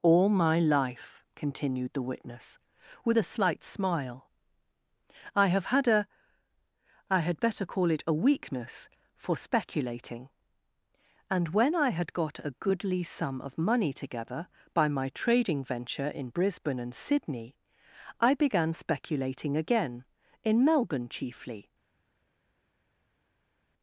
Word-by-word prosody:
All 175 +4 +7
my 170 -5 +4
life," 140 -6 +1
continued 135 -3 -3
the 140 - -2
witness, 125 -1 -8 0.5
with 230 0 +3
a 195 -6 +2
slight - - -21
smile, 145 -10 -2 1.0
"I 200 -1 +6
have 190 +1 +2
had 270 +1 +2
a 210 -2 +5 1.0
I 190 - +5
had 170 -1 -2
better 220 -4 +1
call 180 -3 +1
it 155 - 0
a 160 - +3
weakness 155 - 0 0.2
for - - -3
speculating; 120 -1 -3 1.0
and 180 -3 +1
when 230 - +4
I 295 -6 +3
had 175 -1 -3
got 160 -4 -3
a 145 -4 -5
goodly 190 -2 0
sum 135 -5 -4
of 140 +2 -10
money 195 - +2
together 130 +6 -7 0.3
by 155 - +4
my 135 -2 -1
trading 200 - +2
venture 125 +3 -4
in 140 -4 -7
Brisbane 165 -4 -1
and 120 0 -7
Sydney, 140 - -2 0.6
I 240 +3 +6
began 195 - +2
speculating 145 -3 -3
again, 155 - 0 0.4
in 225 +3 +4
Melbourne 235 - +2
chiefly. 120 -4 -8
160 Hz, 125 wpm, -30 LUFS, 130-200 Hz, 1.0 s, All